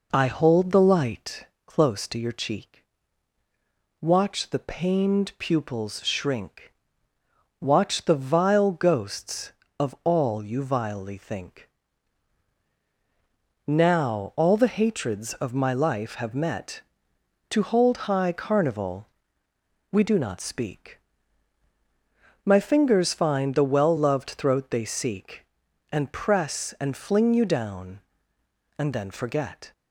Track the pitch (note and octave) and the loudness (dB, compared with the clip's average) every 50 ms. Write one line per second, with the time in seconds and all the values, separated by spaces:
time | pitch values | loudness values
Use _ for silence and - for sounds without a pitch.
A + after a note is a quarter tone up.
0 | _ _ - C3+ C3+ B2+ - - D3+ D#3+ E3 F3 F#3 F#3 F3+ G3 F#3+ F#3+ F#3+ F3 | _ _ 0 2 2 0 0 4 4 6 6 6 4 4 4 6 6 6 6 4
1 | C#3 A#2 G#2+ - _ - - - - _ _ _ _ - - - D#3 C3 G2+ - | 2 -2 -4 -8 _ -16 -16 -16 -18 _ _ _ _ -6 2 2 2 2 2 -4
2 | - - - A#2+ A#2 A#2 A#2 - - - A2 F#2+ - _ _ _ _ _ _ _ | -10 -8 -8 -6 -6 -6 -6 -6 -6 -6 -6 -8 -8 _ _ _ _ _ _ _
3 | _ _ _ _ _ _ _ _ _ _ _ _ _ _ _ _ _ _ _ _ | _ _ _ _ _ _ _ _ _ _ _ _ _ _ _ _ _ _ _ _
4 | - D#3+ F3 F#3 G3+ - - - - - - C3 _ - - - D#3+ F3+ F#3+ F#3+ | 0 2 4 4 4 0 -4 -8 -8 -4 -6 -6 _ -8 -10 -4 -2 0 0 2
5 | G3 G3 G3 G3+ G3 - - _ - - E3+ D#3 C#3+ - C3+ A2+ G#2+ G#2 - - | 2 2 2 0 0 -2 -6 _ -2 0 0 0 0 -4 -6 -6 -6 -6 -8 -8
6 | - - - - - C#3+ C3+ A2+ F#2 E2 _ - - - _ _ _ _ _ _ | -6 -6 -6 -2 -2 -2 -2 -2 -6 -10 _ -20 -20 -20 _ _ _ _ _ _
7 | _ _ _ _ _ _ _ _ _ _ _ _ - C3 C#3+ E3+ G3+ - - - | _ _ _ _ _ _ _ _ _ _ _ _ 0 2 4 4 4 2 -4 -4
8 | - - E3 C#3 C3 C3 D#3+ E3 F3+ G3 G#3 G#3 G3+ G3+ F3 - - F3 E3 B2 | 0 0 0 0 0 0 0 2 4 4 4 4 4 2 0 2 2 2 2 2
9 | G2+ G2+ - - - - - - - - _ _ _ _ _ - D3 C3 - _ | -2 -8 -12 -14 -12 -12 -12 -12 -12 -14 _ _ _ _ _ -4 -4 -4 -4 _
10 | _ E3 F3 E3 C#3+ A#2+ A2 G#2+ G#2 G2+ A2+ C3+ C#3 C3 C#3 B2 A2+ G#2+ G#2 G2+ | _ 0 2 2 2 0 -2 -4 -6 -6 -6 -6 -2 -2 -2 -2 -2 -4 -6 -8
11 | F#2+ G2 G2+ F#2+ _ - A2 G2 F2+ F2 _ - - _ _ _ _ _ _ _ | -8 -10 -12 -12 _ -10 -10 -10 -10 -14 _ -20 -20 _ _ _ _ _ _ _
12 | _ _ _ _ _ _ _ _ _ _ _ _ _ _ _ _ _ _ _ _ | _ _ _ _ _ _ _ _ _ _ _ _ _ _ _ _ _ _ _ _
13 | _ _ _ _ _ _ _ _ _ _ _ _ _ - D3 D#3 E3 F3 F3+ E3 | _ _ _ _ _ _ _ _ _ _ _ _ _ 0 2 4 4 4 4 2
14 | D3 B2 A2 G#2+ G2 - _ - D#3+ F3 G#3 G#3+ B3+ A3+ - - A3 A3+ A3 - | 0 -2 -2 -4 -6 -6 _ 0 2 4 4 4 2 0 2 0 -2 0 -2 -4
15 | - B2+ G#2+ G2 A2+ - - - C#3+ B2+ A#2 C3+ C3+ C3 B2+ B2+ D3+ D#3+ B2 G#2 | -4 -4 -4 -4 -8 -12 -8 -8 -8 -4 -2 -2 0 0 0 0 0 -2 -2 -4
16 | A2 - - - A#2+ A2 A2 C3+ D#3+ E3 A#2+ F2+ - - - - _ _ _ _ | -8 -10 -8 -10 -8 -6 -4 -4 -4 -4 -4 -6 -8 -12 -18 -18 _ _ _ _
17 | _ _ _ _ _ _ _ _ _ _ - A3 F#3+ - A3+ A#3 B3 B3 B3 - | _ _ _ _ _ _ _ _ _ _ -2 -2 0 2 2 4 4 4 2 0
18 | - - G3 F#3+ F#3 F3+ E3+ - - - G#3+ G#3 F3 C3+ G#2+ G#2 G2 F#2 F2+ G2 | -2 -2 0 0 0 0 -2 -4 -4 0 2 2 2 0 0 -2 -4 -4 -6 -8
19 | A2 _ _ _ _ _ _ _ _ _ _ _ _ _ _ _ _ _ - G#3 | -12 _ _ _ _ _ _ _ _ _ _ _ _ _ _ _ _ _ 0 0
20 | G#3 G3 A3 F#3 B2+ G2+ F#2 - - - - - A#2+ F#2 - _ _ - - _ | 2 2 2 0 0 -4 -6 -10 -12 -10 -8 -6 -8 -8 -8 _ _ -20 -20 _
21 | _ _ _ _ _ _ _ _ _ _ _ _ _ _ _ _ _ _ _ _ | _ _ _ _ _ _ _ _ _ _ _ _ _ _ _ _ _ _ _ _
22 | _ _ _ _ _ _ _ _ _ G3 G3 G3+ G3 - D4 D4 D4 B3+ A3 F#3 | _ _ _ _ _ _ _ _ _ 4 4 4 4 4 4 4 4 4 4 4
23 | F3 - - - F3 D#3 C#3+ C3+ C3+ C#3 B2+ D3+ C#3+ C3+ C3+ C#3+ C#3+ D#3+ E3+ D3+ | 2 0 -2 -2 0 0 0 0 -2 0 2 2 2 4 4 4 4 4 4 4
24 | D3+ C#3+ C#3 C3+ - - - - - C#3 C3 C3+ C3+ _ - A#2+ A2 - - - | 2 2 2 0 -2 -8 -12 -2 0 0 0 0 -2 _ -6 -6 -4 -6 -8 -6
25 | - B2+ G2+ F#2 _ - - - _ _ _ _ _ _ _ _ _ _ - D#3 | -4 -6 -6 -6 _ -18 -20 -20 _ _ _ _ _ _ _ _ _ _ -4 -4
26 | C#3+ - - - - - G#3 F#3+ D#3+ C#3+ - - - - - _ C#3 C#3 B2+ - | -4 -4 -8 -6 0 2 2 2 0 -4 -6 -8 -10 -10 -8 _ -6 -6 -6 -8
27 | - - G3+ G#3 A3+ A#3 A#3 A#3 A#3 F#3 E3+ B2+ A2+ G#2 G2 F2+ F#2 F#2 F#2 G2+ | -6 0 2 2 4 4 2 2 2 0 0 -2 -2 -6 -8 -10 -12 -14 -16 -18
28 | _ _ _ _ _ _ _ _ _ _ _ _ _ _ _ - D3 D3+ A#2+ A#2 | _ _ _ _ _ _ _ _ _ _ _ _ _ _ _ -6 -6 -4 -4 -6
29 | G2+ G2 - - B2+ A#2 - D3+ C#3 G2+ - _ - - _ _ _ _ | -8 -8 -8 -8 -8 -4 -4 -4 -6 -6 -12 _ -20 -20 _ _ _ _